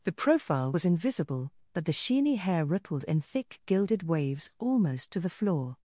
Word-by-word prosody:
The - - -1
profile 155 - +2
was 175 +3 +1
invisible, 165 - 0 0.2
but 175 -3 -4
the 165 - 0
sheeny 265 - +4
hair 185 -5 0
rippled 155 -3 -2
in 155 0 +1
thick 260 - -6
gilded 200 0 +2
waves 145 -3 -1
almost 205 - +1
to 190 - -2
the 180 -1 -3
floor... 145 - -2
175 Hz, 170 wpm, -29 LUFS, 145-215 Hz, 0.2 s, sheeny